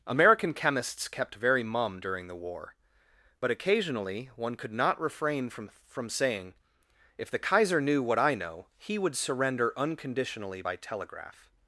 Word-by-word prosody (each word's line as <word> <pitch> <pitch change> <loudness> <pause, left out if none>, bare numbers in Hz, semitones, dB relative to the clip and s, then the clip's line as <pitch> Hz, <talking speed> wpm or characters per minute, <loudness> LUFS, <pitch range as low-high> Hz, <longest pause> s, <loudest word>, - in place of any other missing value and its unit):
American 210 -6 +7
chemists 140 -5 0
kept - - -5
very 125 +3 +4
mum 110 -4 -2
during 95 -1 -5
the 90 - -12
war 90 0 -11 0.6
but 125 - 0
occasionally 130 - 0
one 115 +1 -4
could 110 - -10
not 125 +7 +2
refrain 150 -4 -2
from 110 -2 -12
from 120 +3 -11
saying: 105 -7 -1 0.6
"If - - -7
the - - -1
Kaiser 195 -4 +4
knew 145 -1 +2
what 120 -2 +1
I 150 0 +5
know 85 -10 -8
he 210 - -4
would 180 -8 -1
surrender 130 -2 +1
unconditionally 130 -10 -4
by - - -4
telegraph." - - -11
125 Hz, 155 wpm, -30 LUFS, 110-145 Hz, 0.6 s, American